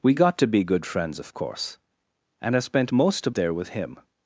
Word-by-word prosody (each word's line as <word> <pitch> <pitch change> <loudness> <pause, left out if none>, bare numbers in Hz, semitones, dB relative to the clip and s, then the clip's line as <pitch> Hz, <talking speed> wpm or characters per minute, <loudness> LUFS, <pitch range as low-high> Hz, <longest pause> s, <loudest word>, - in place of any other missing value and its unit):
"We 130 +2 +7
got 175 +4 +4
to 135 - +5
be 105 -3 +3
good 90 -2 0
friends, 80 -3 -4
of - - -13
course, - - -6 0.6
and 115 +3 0
I - - +5
spent 125 0 0
most 180 +8 +3
of 125 - -1
there 85 -5 0
with 90 +1 -5
him. - - -7
125 Hz, 225 wpm, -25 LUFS, 90-135 Hz, 0.6 s, We